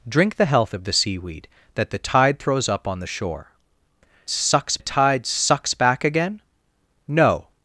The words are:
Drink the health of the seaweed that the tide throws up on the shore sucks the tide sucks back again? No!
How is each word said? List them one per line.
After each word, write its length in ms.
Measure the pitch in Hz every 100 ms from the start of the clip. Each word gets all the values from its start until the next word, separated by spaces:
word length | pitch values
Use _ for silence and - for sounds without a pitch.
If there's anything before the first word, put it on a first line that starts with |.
| 120
Drink 300 | 139 202 -
the 80 |
health 280 | 185 135 110
of 120 | 98
the 80 | 92
seaweed 540 | - 104 92 90 78 - _ _
that 160 | - 107
the 80 | 101
tide 400 | - 135 135 143
throws 280 | - 135 127
up 200 | 98 101
on 120 | 92
the 80 | 90
shore 440 | - 95 76 - _ _ _ _ _ _ _ -
sucks 480 | - - 147 - -
the 40 |
tide 460 | - - 139 135 -
sucks 480 | - - 143 -
back 300 | - 123 127
again? 360 | 151 156 175 214 _ _ _ _ _ _ -
No! 380 | 151 135 90 - _